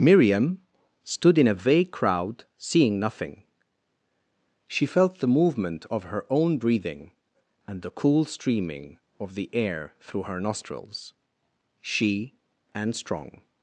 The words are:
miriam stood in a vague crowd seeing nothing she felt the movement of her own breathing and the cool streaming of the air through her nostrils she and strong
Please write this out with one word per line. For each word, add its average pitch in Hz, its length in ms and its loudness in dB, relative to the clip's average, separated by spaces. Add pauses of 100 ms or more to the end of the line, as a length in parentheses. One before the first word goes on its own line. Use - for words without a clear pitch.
miriam 139 560 6 (460)
stood - 340 4
in 139 100 6
a 98 140 0
vague 151 300 2
crowd 92 540 -2 (120)
seeing 113 420 2
nothing - 440 -6 (1200)
she - 220 -2
felt 185 320 2
the 123 160 2
movement 117 560 0
of 107 140 -6
her 98 220 -6
own 156 300 0
breathing 90 540 -2 (560)
and 95 160 -10
the 98 80 -10
cool 147 340 2
streaming 82 720 -4 (220)
of 95 160 -12
the 98 180 -6
air 90 480 -4
through 98 220 -8
her 92 180 -8
nostrils 101 760 -8 (680)
she 107 540 -2 (380)
and 110 220 -4
strong - 460 -10 (220)